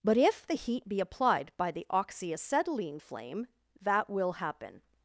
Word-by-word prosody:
But 220 +1 +6
if 360 - +5
the 330 - +1
heat 245 -4 -3
be 200 0 -1
applied 190 - +2
by 180 -1 +1
the - - -8
oxyacetylene 190 - -1
flame 150 - -8 0.3
that 205 +1 +3
will 185 -2 0
happen. 145 - -7
200 Hz, 155 wpm, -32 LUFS, 180-245 Hz, 0.3 s, But